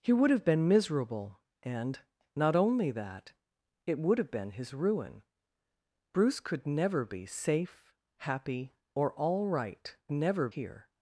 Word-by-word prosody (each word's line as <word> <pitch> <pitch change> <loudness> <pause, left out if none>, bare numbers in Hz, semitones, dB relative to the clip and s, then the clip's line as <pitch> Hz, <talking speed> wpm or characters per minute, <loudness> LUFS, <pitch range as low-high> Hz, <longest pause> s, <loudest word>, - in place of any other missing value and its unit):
He 240 - +4
would 275 +4 +6
have 255 -8 +4
been 160 -1 +4
miserable 125 - +2 0.2
and, 125 +1 -5 0.4
not 155 +2 +3
only 210 - +4
that, 100 -5 -10 0.5
it 160 -3 -1
would 190 +9 +4
have 235 - -1
been 100 -4 -5
his 125 +5 -10
ruin. 195 +10 -2 0.9
Bruce 220 +9 +4
could 165 -2 -5
never 150 -1 +1
be 95 -3 -10
safe, 155 - -3 0.3
happy, 130 -1 -5 0.2
or 145 0 +1
all 180 +7 0
right, 165 -6 -4
never 150 -1 +1
here.' 105 - -10
150 Hz, 140 wpm, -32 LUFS, 125-190 Hz, 0.9 s, would